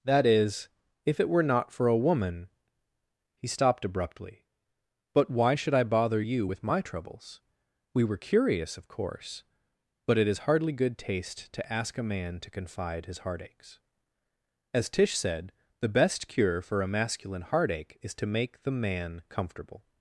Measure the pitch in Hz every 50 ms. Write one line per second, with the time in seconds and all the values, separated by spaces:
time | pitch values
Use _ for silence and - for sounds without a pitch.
0 | _ 131 139 143 131 120 110 110 107 104 101 - - _ _ _ _ _ _ _
1 | _ 151 151 - 196 - 170 170 160 143 127 123 - - - - 123 120 117 113
2 | 120 160 180 131 98 90 85 85 90 - _ _ _ _ _ _ _ _ _ _
3 | _ _ _ _ _ _ _ _ - 120 - - 135 127 123 - - 98 92 92
4 | 87 85 _ - - 92 101 _ _ _ _ _ _ _ _ _ _ _ _ _
5 | _ _ _ 147 139 - 131 117 117 120 143 143 - 160 139 131 123 107 113 110
6 | 117 113 113 107 107 110 127 123 104 92 95 - - 107 151 190 185 - - 85
7 | 80 - - - - - - - _ _ _ _ _ _ _ _ _ _ _ 123
8 | 117 104 104 - - - - 214 269 240 127 85 80 - - - - _ - -
9 | 98 - - - - - - - _ _ _ _ _ _ _ _ _ _ _ _
10 | _ - 117 110 107 104 101 - - - 151 160 160 160 147 123 131 127 117 -
11 | - - 98 92 90 - - - - - - - - - 110 113 120 - - -
12 | 117 107 104 95 90 87 87 87 - - - 101 92 87 - - 90 85 82 85
13 | 82 - 90 - - 95 87 85 92 - _ _ - - - _ _ _ _ _
14 | _ _ _ _ _ _ _ _ _ _ _ _ _ _ - 123 117 - - -
15 | 202 - - - - 95 82 80 87 95 _ _ _ _ _ _ - 110 104 123
16 | 151 190 - - - - - - 107 92 85 87 90 - 107 98 95 95 101 107
17 | 113 120 - - - 98 95 90 90 - - 165 175 135 85 78 80 _ - _
18 | - 110 - - 113 107 104 113 123 - _ _ _ 139 135 127 113 101 92 90
19 | 87 85 82 85 - _ - - 95 90 - - - - - - _ _ _ _